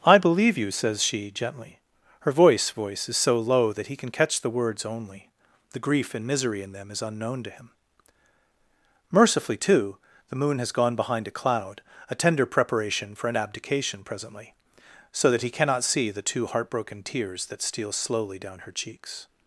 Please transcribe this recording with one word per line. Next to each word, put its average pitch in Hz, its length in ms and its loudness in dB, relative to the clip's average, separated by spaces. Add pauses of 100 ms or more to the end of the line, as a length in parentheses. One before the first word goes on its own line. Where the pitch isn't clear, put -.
"I 185 140 10
believe 190 400 4
you," 104 160 -2
says 110 320 0
she, 101 300 -4
gently. 123 480 -8 (400)
Her 147 120 2
voice 143 380 6
voice 101 400 -6
is 113 80 -2
so 120 220 4
low 117 320 4
that 104 160 -6
he 139 80 -8
can 127 160 -10
catch - 300 0
the 123 80 -2
words 117 360 -4
only; 107 460 -10 (400)
the 127 80 -10
grief 143 340 0
and 113 120 -6
misery 123 360 -2
in 95 100 -10
them 98 200 -14
is 101 100 -8
unknown 113 420 -6
to 107 60 -10
him. 123 220 -20 (1400)
Mercifully, 185 480 4
too, 107 400 2 (320)
the 131 60 -10
moon 139 240 -2
has 120 120 -4
gone 120 240 2
behind 110 300 -2
a 101 60 -10
cloud, 104 500 -2 (280)
a - 60 -4
tender 160 300 2
preparation 107 720 -2
for - 120 -4
an 117 100 -2
abdication 107 680 -4
presently, 104 500 -12 (580)
so 135 200 4
that 117 100 2
he 123 80 -4
cannot 135 340 0
see 117 280 0
the 101 100 -8
two 120 240 -2
heartbroken 110 560 -6
tears 95 440 -6
that - 160 -12
steal 104 300 -6
slowly 104 460 -4
down 92 220 -14
her - 120 -16
cheeks. - 560 -12 (180)